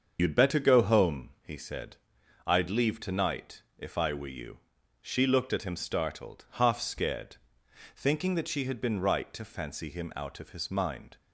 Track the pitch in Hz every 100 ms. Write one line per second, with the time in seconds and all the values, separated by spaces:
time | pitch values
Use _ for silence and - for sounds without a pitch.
0 | _ - 87 76 135 151 135 127 101 110
1 | 90 71 57 - - 76 - 69 57 -
2 | _ _ _ _ - 90 90 110 117 110
3 | - 92 90 69 - - _ _ 73 -
4 | 80 73 69 65 58 - _ _ _ _
5 | - - 135 127 - - 98 87 - 92
6 | 80 - 57 - - - 120 117 - -
7 | 80 62 55 - _ _ _ - - -
8 | 135 151 185 175 - 147 131 120 123 104
9 | 95 78 - - 110 - 76 - 78 80
10 | 85 - 71 - - 87 - 98 87 60
11 | - - _